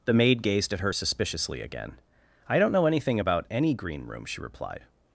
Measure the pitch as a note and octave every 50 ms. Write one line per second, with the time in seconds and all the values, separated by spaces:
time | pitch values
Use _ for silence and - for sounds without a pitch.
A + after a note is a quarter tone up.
0 | _ - A2+ A#2 A#2+ B2 B2+ A#2 G#2+ G#2+ G2 G#2 G2+ - G#2 E2 F#2 G2+ F2 -
1 | E2 - - - G#2+ - - D#2+ - - C#2+ B1 G#1+ A1 - A#1+ G#1+ A1 - -
2 | _ _ _ _ _ _ _ _ _ - A#2+ D#3+ G3+ A3 F#3+ F#3+ E3+ D#3 D#3+ D3
3 | - C#3 A#2+ G#2+ F#2+ F#2 F2 E2+ - - G#2+ A#2+ D#3 D#3+ C3+ - F#2+ E2+ D2+ C#2
4 | B1 A1+ A1 A1+ A#1 - - - - A1+ - - - G1+ G1+ - - _ _ _
5 | _ _